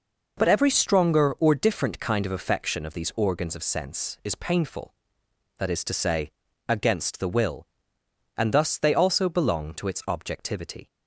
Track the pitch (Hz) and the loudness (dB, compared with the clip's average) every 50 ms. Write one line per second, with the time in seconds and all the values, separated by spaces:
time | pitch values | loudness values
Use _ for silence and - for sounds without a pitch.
0 | _ _ _ _ _ _ _ - 220 233 190 202 277 285 - - - - 202 190 | _ _ _ _ _ _ _ 2 4 4 4 4 4 2 2 0 2 4 4 4
1 | 175 170 156 156 147 139 139 _ 165 156 151 135 - 220 - - 147 113 90 - | 4 6 4 4 4 4 2 _ 4 4 4 4 2 0 2 2 -4 -4 -4 -6
2 | - - 110 104 98 95 92 90 - - 104 - - - - 85 78 80 76 85 | -2 -2 0 0 0 -2 -4 -4 0 -2 -2 -2 0 -6 -4 -4 -6 -6 -6 -6
3 | 82 - - - 107 98 90 87 90 82 82 82 - - - 80 71 69 - - | -6 -4 -2 0 0 0 0 -2 -4 -6 -4 -6 -6 -6 -6 -6 -6 -6 -8 -8
4 | - - - _ _ 104 101 _ - - 175 180 160 - - - - - _ _ | -8 -8 -10 _ _ -6 -6 _ -4 0 0 0 0 -2 -4 -10 -10 -10 _ _
5 | _ _ _ _ _ _ _ _ _ _ _ _ 98 90 87 - - - - - | _ _ _ _ _ _ _ _ _ _ _ _ -4 -2 -2 -4 -2 -6 -6 -2
6 | - 92 82 80 76 - _ _ _ _ _ _ _ - 117 107 - 120 101 82 | 0 0 0 0 -2 -6 _ _ _ _ _ _ _ -2 -2 2 2 0 0 0
7 | - - - - 101 90 92 117 113 87 73 78 - _ _ _ _ _ _ _ | -4 -8 -6 -4 -4 0 0 0 0 0 -4 -8 -16 _ _ _ _ _ _ _
8 | _ _ _ _ _ _ _ - 113 110 107 143 156 - - - - 151 143 135 | _ _ _ _ _ _ _ -2 0 2 2 2 2 0 -2 0 2 2 4 4
9 | 180 190 - - 190 180 160 175 156 110 85 78 76 78 78 - - 98 92 - | 2 2 2 0 -2 0 0 0 2 2 0 0 -4 -8 -8 -4 -6 -4 -4 -4
10 | - - 90 82 - - 82 _ - - 107 92 85 - - - - _ _ _ | -4 -4 -6 -4 -4 -8 -10 _ -6 -6 -6 -6 -6 -10 -12 -16 -18 _ _ _
11 | _ | _